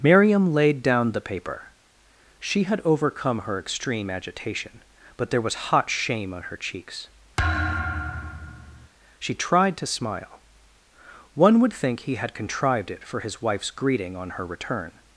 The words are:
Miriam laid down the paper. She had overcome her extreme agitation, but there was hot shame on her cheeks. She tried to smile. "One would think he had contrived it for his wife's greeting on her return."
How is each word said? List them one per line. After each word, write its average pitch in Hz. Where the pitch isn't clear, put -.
Miriam 196
laid 147
down 120
the 104
paper. -
She -
had 202
overcome 147
her 101
extreme 107
agitation, -
but 120
there 123
was -
hot 143
shame 104
on 90
her -
cheeks. -
She 123
tried 185
to 147
smile. 98
"One 214
would 247
think 123
he 131
had 113
contrived 113
it 87
for 113
his 107
wife's 104
greeting 104
on 90
her 92
return." 87